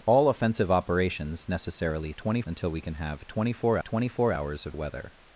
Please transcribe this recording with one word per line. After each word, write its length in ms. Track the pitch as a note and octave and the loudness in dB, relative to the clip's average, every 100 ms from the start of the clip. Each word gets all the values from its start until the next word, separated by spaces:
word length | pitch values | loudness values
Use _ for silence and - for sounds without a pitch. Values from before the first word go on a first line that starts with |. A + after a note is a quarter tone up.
| - | 6
All 220 | B2+ D3 | 6 6
offensive 420 | B2 A2+ A2 F#2 | 4 0 2 4
operations 760 | F#2 F2+ F2+ F#2 - D2+ D#2+ - | 4 4 2 2 0 -6 -6 -4
necessarily 640 | F2 - - E2+ D#2 D#2 D2+ | -2 -2 -2 0 0 -4 -4
twenty 260 | G#2+ A#2 | -2 -2
until 260 | A2+ E2+ F2+ | -2 -4 -4
we 100 | D#2+ | -4
can 140 | E2 | -6
have 320 | D#2 D#2+ D2 - | -6 -6 -6 -6
twenty 260 | - A2+ | -2 -2
four 260 | A#2 A#2 G#2 | 0 0 0
twenty 260 | - A2+ B2 | 0 -2 -2
four 260 | - A#2+ | 0 0
hours 340 | F2 D2 D2 D2 | 2 -2 -6 -8
of 100 | |
weather. 440 | D2 D2+ C2+ - - - | -6 -6 -6 -12 -18 -20